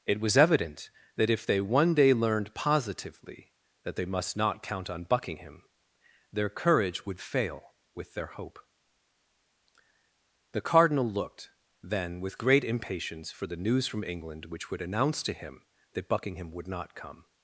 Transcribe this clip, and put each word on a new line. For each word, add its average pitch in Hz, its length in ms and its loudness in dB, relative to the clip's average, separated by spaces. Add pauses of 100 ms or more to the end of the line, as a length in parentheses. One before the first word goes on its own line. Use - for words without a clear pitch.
It 104 140 2
was 107 180 4
evident 131 520 4 (260)
that 110 140 4
if 113 160 0
they 98 160 4
one 135 320 4
day 139 200 8
learned 110 420 0
positively 101 960 -4 (300)
that 90 120 -4
they 92 100 -2
must 92 300 -2
not 104 260 0
count 95 280 -6
on 87 140 -6
Buckingham, 85 600 -2 (680)
their 104 180 0
courage 113 560 0
would 95 140 -6
fail 87 440 -4 (300)
with - 200 -12
their 80 140 -6
hope. - 320 -12 (1900)
The 107 100 -2
cardinal 151 460 4
looked, 98 420 -4 (320)
then, 90 380 -4
with 95 180 -6
great 135 260 4
impatience 92 680 -6
for - 140 -6
the 85 100 -6
news 117 320 0
from 107 160 -6
England 82 420 -8
which 82 240 -10
would 85 120 -6
announce 110 420 0
to 95 100 -2
him 69 320 -14 (280)
that 92 140 -6
Buckingham 87 420 -4
would 85 180 -10
not 87 260 -8
come. 71 320 -14 (180)